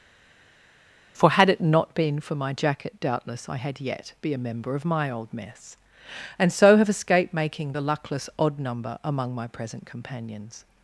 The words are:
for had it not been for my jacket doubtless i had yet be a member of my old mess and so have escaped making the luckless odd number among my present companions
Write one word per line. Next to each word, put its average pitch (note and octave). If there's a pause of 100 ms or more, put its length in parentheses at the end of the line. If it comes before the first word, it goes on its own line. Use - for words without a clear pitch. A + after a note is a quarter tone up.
(1160)
for E3
had F#3+
it F#3+
not D#3+
been D3+
for D3+
my C#3
jacket -
doubtless A#2+
i D3
had C3
yet -
be D#3
a C3+
member A#2+
of C#3+
my D#3
old A2+
mess A2 (640)
and F#3
so G3+
have G#3+
escaped F#3
making D#3
the D3
luckless C#3+
odd D3+
number A#2+
among C3
my A#2+
present -
companions A2+ (200)